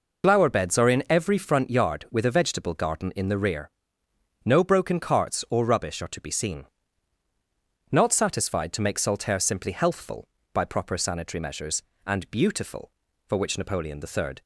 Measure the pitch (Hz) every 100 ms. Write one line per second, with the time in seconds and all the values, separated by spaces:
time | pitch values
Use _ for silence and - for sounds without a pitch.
0 | _ _ 185 202 156 104 92 - 120 123
1 | - 165 165 202 - 143 131 120 95 76
2 | - 120 117 151 170 - 87 82 80 80
3 | 92 - 95 101 104 76 73 _ _ _
4 | _ _ _ _ - 147 180 190 180 175
5 | - 127 87 - - 117 117 113 80 -
6 | 87 - 76 - 110 76 67 _ _ _
7 | _ _ _ _ _ _ _ _ _ 147
8 | - - 208 120 - 87 80 - 104 -
9 | - 101 - 95 - 95 101 90 170 -
10 | - 55 - _ _ - 90 104 - 92
11 | - 85 85 87 78 - 76 - _ _
12 | - 98 80 107 196 - - - - _
13 | _ _ _ 101 101 - 90 92 80 73
14 | 80 - 76 67